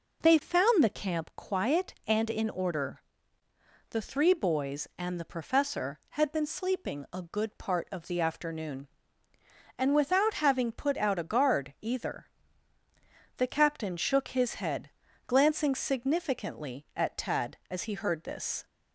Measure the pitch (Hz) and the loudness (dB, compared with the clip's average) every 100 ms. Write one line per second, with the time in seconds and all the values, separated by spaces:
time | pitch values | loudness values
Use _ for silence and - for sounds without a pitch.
0 | _ _ 330 320 - 349 415 427 226 - | _ _ 6 6 4 2 4 6 4 2
1 | 196 170 160 - - 185 214 330 370 - | -2 -2 -4 -14 -4 -2 2 0 0 -10
2 | - 220 220 - 220 - 185 156 139 139 | 0 0 2 -2 -2 -2 -2 -2 -4 -8
3 | _ _ _ _ _ _ _ _ _ 226 | _ _ _ _ _ _ _ _ _ -6
4 | - 269 330 349 185 156 139 143 - - | -4 2 4 4 2 0 0 -6 -10 -6
5 | 180 175 165 170 - - 285 - 135 147 | -4 -4 -6 -8 0 0 0 -4 -6 -8
6 | _ - 302 311 302 - 370 370 - 143 | _ -2 0 0 -4 -4 -2 -2 -2 -8
7 | 139 190 170 208 214 _ - 180 - 180 | -8 -10 -6 -4 -4 _ -2 -2 -2 -10
8 | - 175 165 - 165 160 156 135 143 _ | -4 0 0 -2 -8 -6 -6 -8 -12 _
9 | _ _ _ _ _ - - - 262 294 | _ _ _ _ _ -20 -20 -2 2 2
10 | 285 370 427 - 302 262 240 - 294 262 | 4 2 2 2 2 2 -2 -2 -4 0
11 | 208 185 165 233 277 160 139 _ 220 247 | 0 -2 0 2 2 2 -2 _ -4 -4
12 | 151 - - _ _ _ _ _ _ _ | -4 -8 -16 _ _ _ _ _ _ _
13 | _ - _ - 254 - 294 302 196 170 | _ -20 _ -4 -2 4 2 2 -4 -2
14 | - 269 - 254 247 - 185 135 131 _ | 2 0 2 -2 -2 -2 -4 -4 -6 _
15 | _ _ - 254 294 302 294 269 - 262 | _ _ 2 4 4 4 0 0 -2 -2
16 | 262 330 - 262 185 113 147 127 _ - | 0 0 0 -4 -4 -6 -8 -8 _ -4
17 | 165 - - 151 120 - _ 180 - 202 | -4 -2 -2 -2 -2 -8 _ -6 -4 -4
18 | 202 160 - - - - - _ _ | -2 -2 -4 -8 -6 -8 -10 _ _